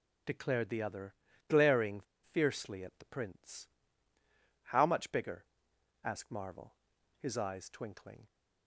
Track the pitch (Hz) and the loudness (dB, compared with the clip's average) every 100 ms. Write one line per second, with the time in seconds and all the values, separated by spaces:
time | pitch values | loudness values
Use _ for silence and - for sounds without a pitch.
0 | _ _ - 139 - 123 107 113 107 101 | _ _ -10 -6 0 0 0 -2 -4 -6
1 | 98 _ _ _ _ 156 147 127 107 101 | -10 _ _ _ _ 8 8 6 2 -4
2 | - _ _ 170 147 - - 95 92 _ | -12 _ _ 0 2 0 -8 -8 -10 _
3 | - 139 104 - - - - _ _ _ | -12 -8 -8 -10 -18 -18 -18 _ _ _
4 | _ _ _ _ _ _ - 123 156 165 | _ _ _ _ _ _ -2 4 4 2
5 | - 131 110 87 _ _ _ _ _ _ | 0 -4 -4 -10 _ _ _ _ _ _
6 | - 104 - 110 95 87 - _ _ _ | -8 -8 -8 -8 -8 -12 -18 _ _ _
7 | _ _ 139 120 98 95 - - 113 92 | _ _ -6 -4 -4 -6 -12 -10 -10 -10
8 | 107 117 113 _ _ _ | -18 -18 -20 _ _ _